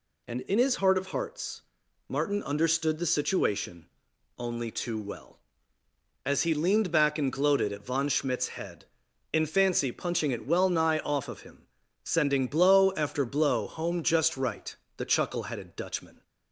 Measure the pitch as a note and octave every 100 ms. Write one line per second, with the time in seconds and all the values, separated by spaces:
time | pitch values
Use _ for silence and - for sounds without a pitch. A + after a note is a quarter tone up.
0 | _ _ - A#2+ - G#3 C4+ - F#3+ F#3+
1 | F#3+ C#3 G2 - - - _ _ _ _
2 | _ C3 D#3+ G3+ - D3 E3 - D#3+ D#3
3 | E3 - C#3+ F#3+ B2 G2+ - E2+ D#2+ _
4 | _ _ _ - A#2+ A#2 A#2 - - A2
5 | G2+ E2+ C2 - _ _ _ _ _ _
6 | _ _ C#3 C#3 E3+ D3 E3+ G#3+ F#3+ D#3
7 | D3+ D3+ C#3 C3 D3 C#3+ G#2 G2+ - C3
8 | C#3+ - C3+ B2+ - - G2+ E2+ - _
9 | _ _ _ D#3+ D#3 G3 F#3+ - C3 -
10 | F3 F3 D3 A#2 A#2 F3 F#3+ E3+ D#3+ D#3
11 | D3 D3 B2+ G#2+ F#2 C#2+ _ _ _ _
12 | - E3 C#3+ C3+ B2+ D3+ F3+ G3 F#3+ F#3
13 | D3+ - A#2+ C3+ D3+ A#2+ G#2 - E3+ F3
14 | D3+ D#3+ D3+ - B2+ G2 - - _ -
15 | B2 - C3+ B2 G#2 A2 F2+ - F#2+ -
16 | E2 D#2+ _ _ _